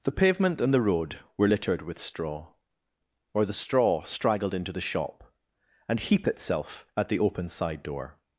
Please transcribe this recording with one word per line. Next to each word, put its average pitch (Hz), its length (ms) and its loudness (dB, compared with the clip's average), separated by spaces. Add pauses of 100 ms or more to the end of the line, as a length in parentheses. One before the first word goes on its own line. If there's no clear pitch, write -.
The 143 80 2
pavement 185 500 2
and 131 120 4
the 131 80 4
road 85 380 0 (180)
were 101 100 4
littered 101 360 2
with 80 160 -10
straw, 78 560 -6 (800)
or 107 100 4
the 98 80 0
straw 101 520 2
straggled 101 500 0
into 90 180 -4
the 87 80 -6
shop, - 540 -6 (540)
and 113 120 0
heap - 260 0
itself - 600 -2 (100)
at 104 120 -2
the 98 120 -2
open 90 300 0
side 80 320 -4
door. 69 380 -10 (180)